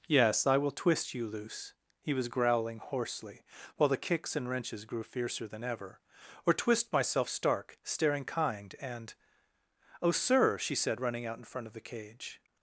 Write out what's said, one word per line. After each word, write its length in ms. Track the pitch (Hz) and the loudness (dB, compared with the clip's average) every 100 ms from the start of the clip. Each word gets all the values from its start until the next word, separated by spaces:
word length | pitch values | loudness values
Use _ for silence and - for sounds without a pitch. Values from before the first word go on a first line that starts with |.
| - | 4
"Yes, 400 | 143 113 - 135 | 6 6 4 4
I 100 | 135 | 4
will 140 | 143 | 2
twist 420 | 143 175 156 - | 2 2 2 -2
you 140 | 127 110 | -6 -4
loose," 460 | 104 104 - - _ _ _ | -6 -8 -12 -14 _ _ _
he 120 | - | -2
was 140 | 135 120 | -2 0
growling 520 | 127 120 117 113 113 | 2 4 4 0 -6
hoarsely, 640 | - 131 117 - 107 - _ - - - | -6 -4 -2 -6 -12 -14 _ -20 -20 2
while 120 | 143 | 4
the 80 | 135 | 4
kicks 380 | - 170 - | 0 -2 -2
and 140 | 147 123 | -4 -2
wrenches 360 | 127 120 107 | -4 -4 -10
grew 180 | 110 117 | -6 -8
fiercer 440 | 110 127 120 - 110 | -4 -4 -4 -4 -8
than 160 | 107 | -6
ever, 360 | 120 120 98 - _ - - - | -4 -4 -8 -12 _ -20 -20 -2
"or 80 | - | 0
twist 380 | - - 226 - | 2 4 2 4
myself 380 | 147 131 139 123 | 0 2 0 0
stark, 480 | - 156 107 - - | 0 0 0 -2 -16
staring 420 | - - 156 143 | -10 0 0 0
kind 500 | 135 - 151 104 101 - | -4 0 0 -2 -10 -10
and" 320 | 135 120 113 - _ _ _ _ _ _ _ - | -8 -8 -10 -16 _ _ _ _ _ _ _ 0
"Oh, 100 | 175 | 0
sir!" 460 | 175 - 262 156 98 | 2 2 4 4 2
she 180 | - | -4
said, 260 | 135 - 110 | -2 -2 -2
running 260 | 123 120 | -2 -2
out 120 | 117 117 | -6 -8
in 60 | |
front 240 | 120 131 113 | -8 -10 -10
of 60 | |
the 80 | 110 | -12
cage. 600 | - 117 104 120 - - _ _ | -12 -12 -12 -14 -14 -14 _ _